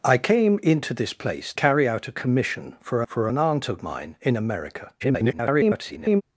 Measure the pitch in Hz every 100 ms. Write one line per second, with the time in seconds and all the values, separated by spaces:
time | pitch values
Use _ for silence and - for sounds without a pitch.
0 | - 127 - 233 220 202 160 156 - 120
1 | 107 - - 73 - - 147 143 131 113
2 | - - 127 127 123 - - - - 123
3 | 117 120 110 131 160 147 123 90 85 65
4 | 78 80 135 117 110 98 76 - - _
5 | 131 113 113 - 117 147 220 - - -
6 | 220 202 -